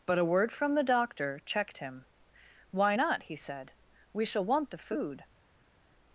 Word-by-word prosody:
But 180 0 +1
a 175 - +4
word 190 +7 +3
from 290 -1 0
the 300 0 +4
doctor 240 - +1
checked 205 -1 -1
him. 130 -3 -11 0.6
"Why 205 +2 +4
not?" - - +2
he 155 - -11
said. 140 -2 -6 0.4
"We 220 +2 0
shall 205 -3 +1
want 280 +5 +2
the - - -12
food." - - -6
200 Hz, 165 wpm, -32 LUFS, 150-240 Hz, 0.6 s, a